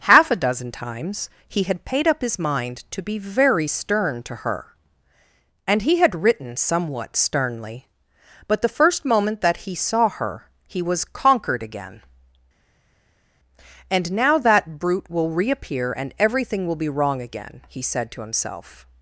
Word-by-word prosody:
Half 320 -3 +10
a - - +5
dozen 125 - -2
times 120 - -7 0.2
he 200 - -1
had 185 -2 -4
paid 280 +5 0
up 310 -2 +3
his 240 -5 -2
mind 130 -6 -4
to 190 - -7
be 210 +3 -5
very 200 - +3
stern 150 - -1
to - - -10
her; - - -6 0.9
and 205 +2 +3
he 335 +9 +3
had 320 - +3
written 140 - +1
somewhat 150 -7 -2
sternly, 120 -3 -1 0.6
but 215 +1 +1
the 235 - +1
first 325 +2 +4
moment 215 -4 +1
that 175 +3 +1
he 185 - -6
saw 225 +5 +3
her - - -7 0.2
he 180 - -5
was 175 -1 -1
conquered 250 - +2
again. 100 -4 -12 1.9
"And 180 -2 +1
now 270 +10 +4
that 210 - +4
brute 180 +1 -2
will 165 -1 0
reappear, 160 - -2
and 135 +3 -7
everything 215 -3 +1
will 170 -1 -2
be 155 -1 -3
wrong 140 -2 -1
again," 115 0 -12
he 130 - -11
said 120 -2 -2
to 115 - -11
himself. 85 - -5
175 Hz, 160 wpm, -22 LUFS, -, 1.9 s, Half